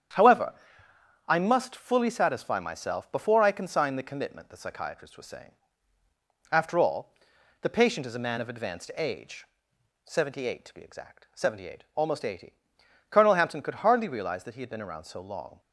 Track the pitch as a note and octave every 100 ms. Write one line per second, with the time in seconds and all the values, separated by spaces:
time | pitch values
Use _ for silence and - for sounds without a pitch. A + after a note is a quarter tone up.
0 | _ - A3+ C#3+ E2+ - _ - - _
1 | _ _ - E3+ F#3+ B3+ A#3+ - - B3
2 | A#3 A#3 F3 B2+ - G#2 E2+ E2 - F2+
3 | - C#3 - A3 G#3 G3+ F#3 E3+ C#3+ C3
4 | C3 C#3 B2 D2 - - F#2 - D2+ D2
5 | - - - B1 - _ _ _ _ _
6 | _ _ _ _ _ D#3+ - F3 A#2 D#2
7 | - _ _ _ _ _ F3 - A#3+ G#3
8 | B2+ A#2+ A#2+ A#2 A#2+ A#2+ A2 F2 - -
9 | D3+ E2 - - - _ _ _ _ _
10 | - - C#3+ C3+ B2 E2 - - - -
11 | - _ _ - B2+ G#2 F2+ - _ -
12 | D#3 D#3 A#2+ F#2+ - _ _ _ _ _
13 | _ G#3 G#3+ F3+ E3 D#3 C3+ - G3+ B3
14 | G#3+ A#2+ F2+ F#2 A#2+ A#2 A#2+ A2 G2 D#2+
15 | D#2 F#2+ F#2+ F#2+ B1 - _